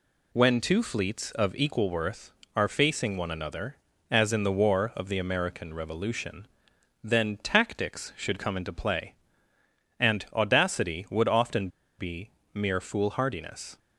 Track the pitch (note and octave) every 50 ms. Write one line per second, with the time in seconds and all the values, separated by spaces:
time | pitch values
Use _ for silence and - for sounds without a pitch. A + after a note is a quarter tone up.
0 | _ _ _ _ _ _ _ A#2+ B2 B2+ B2 A#2+ - - F3+ A3+ A#3 - - G#2+
1 | F#2+ F#2 A2 - - - - - G#2+ F#2+ - - C#3 D3+ - B2 G#2 F#2+ F2 E2
2 | D#2+ F2+ F#2+ - - - _ _ - _ _ A2 G#2 G2+ - - C#3+ D3+ D#3 -
3 | - G#2+ G2 F#2 F2 E2 E2 D#2+ D#2 D2+ D#2 D#2+ F#2+ C3 - _ _ _ _ _
4 | _ _ A#2+ A2+ A2 G#2+ A2+ G#2+ G2+ G2 F#2+ F#2+ G#2 G#2+ G2 F#2 G#2 A2+ - -
5 | F#2+ F#2+ G2+ F#2+ F2+ F#2 F#2 F2+ F2 F2 E2+ - - E2 D#2 E2 D#2+ D#2+ D#2+ E2
6 | F#2+ A2 A#2 - - - - F2+ G#2+ _ _ _ _ _ _ _ _ _ _ _
7 | - G#2+ A#2 A#2 A2 G#2+ G#2 - - - - G#3+ A#3 - - - F#2 D#2 - -
8 | - - - - - - G2 - - G#2+ F#2+ F#2 F2+ F2+ E2+ - - G#2+ F#2 D#2+
9 | - - _ _ _ _ _ _ _ _ _ _ _ _ _ _ _ _ _ _
10 | B2+ A2+ G#2+ G2 - - - - G#2+ G2+ B2+ C#3 F3 F#3+ - - G2+ F2 D#2+ E2
11 | F#2 - - G#2+ A2+ G2+ G#2 A#2 A#2+ - - A2 G2 F2+ _ _ _ _ _ _
12 | F#2+ F2 E2+ E2+ G2+ _ _ _ _ _ _ G#2 G#2 G2 F#2+ F#2 - - - G#2
13 | G2+ G#2 - - C3 C3+ A2+ E2 D#2 - - - - - - _ _ _ _